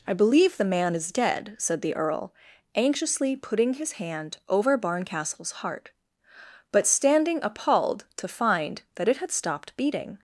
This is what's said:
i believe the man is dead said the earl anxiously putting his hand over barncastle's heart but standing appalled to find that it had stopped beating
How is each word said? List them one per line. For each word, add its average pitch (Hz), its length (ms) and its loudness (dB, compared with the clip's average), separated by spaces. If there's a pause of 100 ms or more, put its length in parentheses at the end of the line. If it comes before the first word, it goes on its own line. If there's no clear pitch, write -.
i 202 60 -2
believe 269 440 6
the 208 80 2
man 180 300 2
is 160 160 -4
dead 208 480 -2
said 165 220 -2
the 165 140 -2
earl 156 380 -2 (420)
anxiously 269 600 0
putting 247 400 0
his 302 180 -8
hand 156 440 -8 (120)
over 226 280 2
barncastle's 175 760 -4
heart - 400 -8 (800)
but - 160 4
standing 311 560 4
appalled 214 640 0 (120)
to - 100 -8
find 180 540 -2 (140)
that 180 120 -2
it 262 100 2
had 359 140 -8
stopped - 460 -4
beating 240 400 -4 (180)